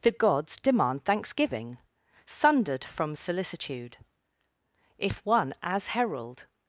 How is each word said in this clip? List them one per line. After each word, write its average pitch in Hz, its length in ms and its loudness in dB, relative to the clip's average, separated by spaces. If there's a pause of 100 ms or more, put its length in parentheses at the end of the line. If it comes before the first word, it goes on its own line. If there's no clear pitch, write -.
The 233 100 4
gods 160 480 2
demand 143 460 2
Thanksgiving 170 720 -2 (480)
sundered 226 580 2
from 151 320 -4
solicitude. 147 840 -6 (1000)
If - 280 -6
one 208 280 2 (100)
as 190 320 -2
herald 139 520 -4 (220)